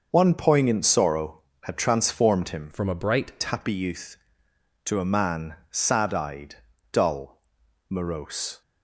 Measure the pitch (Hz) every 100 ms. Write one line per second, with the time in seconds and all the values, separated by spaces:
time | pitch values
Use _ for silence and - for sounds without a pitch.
0 | _ 165 185 165 - 147 131 107 - -
1 | 90 78 78 - _ _ - - - 113
2 | - - 113 95 87 80 73 - 98 85
3 | 101 127 - - - 117 - 95 92 87
4 | - - _ _ _ _ _ _ - 104
5 | 92 104 95 82 80 78 _ - - 120
6 | 104 87 73 71 73 - _ _ _ -
7 | 87 71 67 _ _ _ _ _ _ 92
8 | 87 80 69 - - - _ _